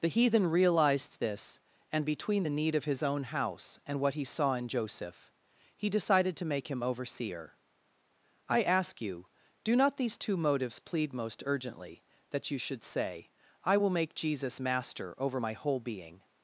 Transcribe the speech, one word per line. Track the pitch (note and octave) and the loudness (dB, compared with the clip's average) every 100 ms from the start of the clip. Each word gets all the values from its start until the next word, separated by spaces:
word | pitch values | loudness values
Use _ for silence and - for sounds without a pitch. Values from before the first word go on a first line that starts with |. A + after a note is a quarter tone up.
The | E3 | 2
heathen | A3 A#3+ G#3+ F3+ | 4 6 6 6
realized | E3+ F#3 E3+ D3 C#3 - - | 6 6 6 6 4 -2 -4
this, | A2+ G#2 - - _ _ _ | -2 -2 -10 -18 _ _ _
and | D#3 | -2
between | D3+ D3+ - G#3 | 0 -2 0 0
the | E3 | 2
need | D3 D#3 | 0 0
of | D#3 | 0
his | D3+ C3+ | 0 0
own | D3 C#3+ | 0 -2
house | B2+ D3 A2+ F2 - - | -4 -2 -2 -4 -14 -16
and | - C#3+ | -6 0
what | C#3 | 0
he | D3 | 0
saw | C3 - C#3 | -6 0 0
in | B2+ A#2+ | 0 -2
Joseph, | B2+ A2 - F2 - - _ _ _ _ | -2 -4 -6 -10 -10 -20 _ _ _ _
he | _ G#3+ | _ -2
decided | G3+ - F#3 F#3 E3 | -2 4 2 2 -2
to | |
make | E3 C#3+ - | -2 -2 -2
him | C3 | -2
overseer. | B2 B2 B2 - A2+ E2+ D#2+ _ _ _ _ _ _ _ _ _ - | -2 -2 -6 -6 -6 -6 -10 _ _ _ _ _ _ _ _ _ 0
I | C3+ | 2
ask | E3+ F#3 F3+ - | 4 2 2 -6
you, | G#2+ F2 - _ _ _ | -6 -6 -12 _ _ _
do | - | 2
not | B3 C#4 C4+ | 4 4 2
these | A#3+ - | -4 -2
two | - F#3 | -2 2
motives | D#3+ C#3 B2 - | 2 2 0 -6
plead | - E3 D3+ | -4 -2 0
most | B2+ A2+ - | -2 -6 -6
urgently | C#3 C#3 B2+ - F2 F2 _ _ _ | -2 -2 -2 -10 -14 -16 _ _ _
that | C#3 - | -6 -4
you | C3+ | -6
should | - B2+ | -4 -8
say: | - C#3 G#2 F2 - _ _ _ | -4 -4 -4 -6 -14 _ _ _
"I | E3 G3+ | 2 2
will | G3+ | 4
make | F3+ E3 | 0 -2
Jesus | - D#3 C#3+ C3+ - | -2 -2 -2 -4 -4
master | C3 B2+ C3 - F#2+ - | -2 -2 -4 -8 -10 -4
over | C3+ B2+ | -4 -2
my | A2+ | -4
whole | A2 D3 C3 | -4 -2 -2
being?" | A#2 G2+ E2 F2+ _ _ | -4 -8 -10 -18 _ _